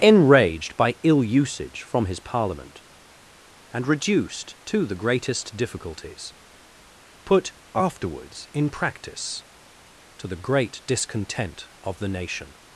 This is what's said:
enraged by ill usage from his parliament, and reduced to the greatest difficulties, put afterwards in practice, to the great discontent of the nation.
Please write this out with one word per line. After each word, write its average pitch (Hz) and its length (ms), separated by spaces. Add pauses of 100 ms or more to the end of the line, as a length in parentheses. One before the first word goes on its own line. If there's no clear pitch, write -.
enraged 135 720
by 120 280
ill 151 200
usage 117 600
from 120 220
his 90 140
parliament, 92 640 (920)
and 123 140
reduced 147 680 (100)
to 208 200
the 101 100
greatest 117 600
difficulties, 87 800 (920)
put - 280 (200)
afterwards - 800
in 147 160
practice, - 760 (760)
to - 100
the 92 80
great 123 520
discontent 110 800 (160)
of 95 160
the 101 80
nation. 90 460 (220)